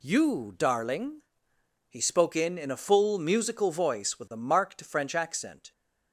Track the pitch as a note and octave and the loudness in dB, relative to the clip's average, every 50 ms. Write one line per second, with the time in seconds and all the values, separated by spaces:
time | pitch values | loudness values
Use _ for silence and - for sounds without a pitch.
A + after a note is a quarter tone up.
0 | - C3 F#3 C#4+ D#4+ D4+ A#3 D3 A2+ G2+ F#2+ - D#3 C3+ B2 A2+ A2+ A#2+ C3+ F3 | -2 2 2 4 4 4 0 -2 -6 -8 -4 0 2 2 2 2 0 -2 -4 -4
1 | A#3+ C#4+ D#4 D4+ _ _ _ _ _ _ _ _ _ _ _ _ _ _ - B2 | -4 -8 -10 -12 _ _ _ _ _ _ _ _ _ _ _ _ _ _ -8 -4
2 | - - - F3+ E3+ D#3 - D#3+ D#3+ E3+ F3+ F3 D3 C#3 C3 - - - G3+ G3+ | -4 0 4 2 2 4 2 -2 -2 -2 -4 -6 -6 -6 -6 -6 2 4 4 6
3 | G#3 G#3 G#3 F#3+ D3+ D#3 G3 A#3 G#3+ A#3 A3+ A3+ G#3 F#3 D3+ E3+ F3+ D3+ A#2+ G#2 | 6 4 0 0 0 2 2 2 0 -2 -2 0 -2 0 0 0 0 0 0 -2
4 | G2+ - - _ A#2 - A#2 A2+ A#2 C3 D#3 F#3 G3 - - - C#3+ - - D3+ | -4 -8 -8 _ -12 -12 -10 -8 0 2 2 2 2 0 -10 -20 -18 -6 -4 -4
5 | C#3+ C3+ - E3 E3 D#3+ - - - G2+ D#2 C#2 _ - _ _ _ _ _ _ | -4 -2 -4 -4 -4 -4 -8 -10 -10 -12 -16 _ _ -20 _ _ _ _ _ _
6 | _ _ | _ _